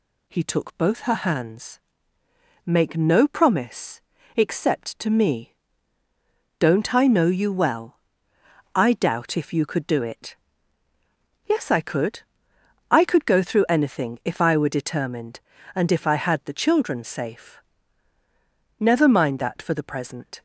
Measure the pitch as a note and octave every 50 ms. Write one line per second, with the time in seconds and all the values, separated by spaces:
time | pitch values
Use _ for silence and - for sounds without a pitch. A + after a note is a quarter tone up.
0 | _ _ _ _ _ _ - F#3 D#3 - - D#3 - - _ - E3 F#3 A3+ -
1 | - B3+ A3+ F#3 - F#3+ D#3 C3+ A#2+ A2+ A2 A#2 - - - _ _ _ _ _
2 | _ _ _ _ _ _ _ _ _ _ _ _ _ F3 E3+ E3+ E3 D#3 - E3
3 | D#3+ D#3 D#3+ G3+ C#4 D4 - - E4+ C4+ G3+ C#3+ A#2+ A#2 - - - - - _
4 | _ _ _ _ _ _ _ - G#3+ G#3 - - - - - - _ - - _
5 | - A3 A3 A3 A3 F3 C3 A2+ A#2 _ _ _ _ _ _ _ _ _ _ _
6 | _ _ _ _ _ _ _ _ _ _ _ _ - D#3+ F3 G#3 G#3+ - - B3
7 | C4+ C4+ A#3 F3+ E3 E3+ F#3 F3+ G#3 G#3 G3 F3+ F3+ C3+ A#2 A2+ A2+ - _ _
8 | _ _ _ _ _ _ _ _ _ _ _ - _ _ _ F#3 G3+ A#3+ A#3+ -
9 | - D3+ A2+ A#2 A#2+ - - F3 D3 - - D#3+ D3+ - - E3+ D3+ - D#3+ C#3
10 | A#2 A2+ A2+ _ - - - _ _ _ _ _ _ _ _ _ _ _ _ _
11 | _ _ _ _ _ _ _ _ _ - G#4 G#4+ - - G#3+ E3 - - - D3
12 | C#3+ G#3 - - _ _ _ _ _ _ _ _ _ _ _ _ _ _ - D4+
13 | F4+ - - E4 - - F#3+ F#3 F3+ - - A3 F#3 - E3+ D#3 D3 C3 - -
14 | C3 A#2 A#2+ - _ E3+ E3+ - F3 E3 D#3+ D3+ D3 D3 D3 D3 - - - D3+
15 | C3+ B2+ B2 A#2 A#2 A#2 A2+ - _ _ _ - - - - F#3 F3 E3 F3+ D#3+
16 | - D#3+ D3+ D3 - F3+ E3 D3 _ - C#3+ - - D#4 E4+ D#4+ B3+ - C#3 A#2+
17 | A#2 - - - B2 A2+ A2+ - - - - - _ _ _ _ _ _ _ _
18 | _ _ _ _ _ _ _ _ _ _ _ _ _ _ _ _ G#3+ A3+ A#3+ A#3+
19 | D4+ C#4 A#3 F#3+ D#3+ C#3+ C3+ B2+ C3+ B2+ - - - - D#3+ C#3 - - - C3+
20 | B2 - - B2 A#2+ _ - -